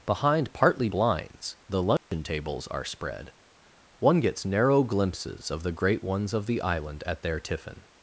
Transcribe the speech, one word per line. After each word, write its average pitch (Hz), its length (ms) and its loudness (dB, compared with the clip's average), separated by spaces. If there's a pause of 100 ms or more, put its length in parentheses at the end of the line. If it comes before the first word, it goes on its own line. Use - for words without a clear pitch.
Behind 143 480 2
partly 131 360 4
blinds - 680 -2 (120)
the 98 140 0
luncheon 90 400 0
tables 76 460 -6
are 67 160 -6
spread; - 480 -10 (640)
one 160 220 6
gets 110 240 0
narrow 127 400 4
glimpses 98 680 -2
of 78 120 -4
the 87 100 -2
great 92 320 0
ones 95 300 -2
of 104 120 -2
the 117 140 0
Island 76 460 -4
at 85 160 -4
their 80 180 -2
tiffin. - 440 -8 (180)